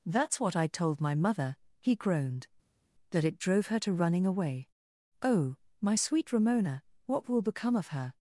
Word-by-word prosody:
"That's 260 - +1
what 195 -8 0
I 165 -1 +3
told 160 -1 -1
my 150 -2 0
mother!" 145 -5 0 0.2
he 250 -1 +3
groaned, 145 - -2 0.6
"that 165 -3 +1
it 160 +1 0
drove 190 +3 +2
her 225 +1 0
to 205 -1 -1
running 175 +1 +2
away! 165 -9 -1 0.6
Oh, 165 - +2 0.3
my 205 +1 +3
sweet 305 +6 +2
Ramona! 215 - +2 0.2
what 260 0 -2
will 240 -1 +3
become 230 +3 0
of 195 - -4
her? 130 -3 -6
185 Hz, 175 wpm, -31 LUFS, 150-225 Hz, 0.6 s, I